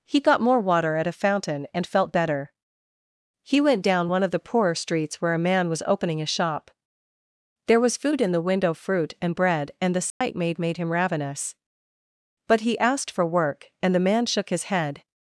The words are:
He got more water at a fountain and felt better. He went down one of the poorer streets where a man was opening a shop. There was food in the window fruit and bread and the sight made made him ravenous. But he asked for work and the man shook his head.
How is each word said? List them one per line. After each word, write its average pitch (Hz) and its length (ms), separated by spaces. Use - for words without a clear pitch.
He - 140
got 294 220
more 247 180
water 170 360
at 160 120
a 170 60
fountain 185 600
and 175 120
felt - 260
better. 151 400
He 277 180
went 277 200
down 180 280
one 185 160
of 180 80
the 170 80
poorer 190 360
streets - 460
where 170 120
a 165 120
man 185 240
was 160 160
opening 170 360
a 156 40
shop. 156 440
There 226 120
was 240 180
food 285 220
in 196 120
the 170 100
window 185 320
fruit 175 480
and 170 140
bread 175 440
and 185 140
the 180 80
sight - 340
made 170 240
made 170 180
him 165 140
ravenous. 165 640
But 220 140
he 226 180
asked 254 320
for 180 140
work 165 440
and 185 120
the 180 60
man 214 260
shook - 240
his 175 140
head. 156 400